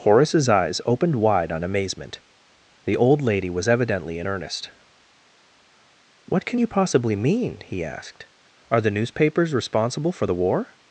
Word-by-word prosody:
Horace's 150 +6 +5
eyes 105 - +3
opened 135 +7 +2
wide 105 -7 +2
on 80 0 -4
amazement. 95 +1 -4 0.6
The - - 0
old 140 +5 +5
lady 100 -7 0
was 90 +3 -3
evidently 105 -9 +1
in 85 - -6
earnest. 95 -2 -6 1.5
"What 180 +3 -2
can 245 - -2
you 235 -2 +2
possibly 130 - +1
mean?" 210 - -1
he 90 -3 -7
asked. 75 -5 -12 0.4
"Are 115 - +4
the 110 -1 +1
newspapers 155 - +1
responsible 125 +7 -1
for 105 - -4
the 95 - -1
war?" 90 +1 -1
110 Hz, 150 wpm, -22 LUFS, 95-150 Hz, 1.5 s, Horace's